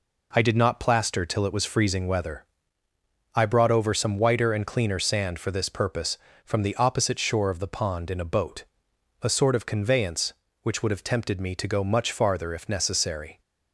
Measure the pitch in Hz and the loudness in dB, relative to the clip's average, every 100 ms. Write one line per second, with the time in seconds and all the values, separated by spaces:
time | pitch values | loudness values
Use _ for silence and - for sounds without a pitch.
0 | _ _ _ 120 117 113 120 - - 117 | _ _ _ 2 4 4 2 2 2 2
1 | 110 - 87 - 98 101 - 113 107 95 | 2 -2 -2 0 0 -2 -2 2 2 0
2 | 92 92 82 73 _ _ _ _ _ _ | 0 -2 -2 -12 _ _ _ _ _ _
3 | _ _ _ - 110 117 117 113 107 104 | _ _ _ 0 4 4 6 4 2 0
4 | 110 101 117 117 117 107 104 - 113 92 | 0 2 2 4 2 0 -2 -2 0 0
5 | - 107 95 85 - 95 - - 101 85 | 0 0 -2 -4 -4 -4 -4 -2 -2 0
6 | 82 - _ - - 110 101 - 123 127 | -6 -8 _ -20 -4 -2 0 2 0 2
7 | - 120 - 113 98 87 98 - 104 87 | -2 -2 0 0 0 -2 -6 -4 -2 -2
8 | 85 90 85 107 85 - - _ _ _ | -4 -4 0 -2 -2 -8 -18 _ _ _
9 | _ _ 120 - 135 123 - 107 104 131 | _ _ -2 2 2 2 -2 -2 2 2
10 | 92 82 - - _ _ 117 - 110 101 | 0 -4 -6 -8 _ _ -6 -2 -2 -2
11 | - 120 107 95 92 92 101 101 98 113 | -2 -2 -2 -4 -4 -6 -2 -2 0 0
12 | - - 107 92 85 82 - 98 - 92 | 0 0 0 0 -4 -8 -6 -4 -2 -2
13 | 92 78 73 - _ _ _ | -2 -6 -10 -18 _ _ _